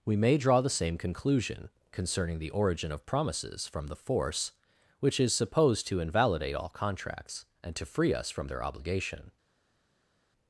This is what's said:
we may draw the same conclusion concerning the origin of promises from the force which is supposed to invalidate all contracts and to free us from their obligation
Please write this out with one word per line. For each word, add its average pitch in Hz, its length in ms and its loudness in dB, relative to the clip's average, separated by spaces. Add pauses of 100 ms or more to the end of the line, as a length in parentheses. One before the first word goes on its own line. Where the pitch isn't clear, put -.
we 107 120 2
may 117 220 6
draw 131 240 6
the 135 80 -2
same 82 280 0
conclusion 104 720 0 (220)
concerning 85 480 -2
the 78 100 -6
origin 90 420 0
of 73 140 -8
promises - 640 -4
from 76 200 -8
the 71 80 -6
force - 580 -2 (460)
which 139 200 0
is 127 140 4
supposed 123 540 4
to 95 120 0
invalidate 82 560 2
all 76 140 -6
contracts - 760 -6 (180)
and 85 120 -8
to 80 100 -6
free 151 280 2
us 62 160 -4
from - 180 -6
their 64 160 -6
obligation 76 680 -4 (1200)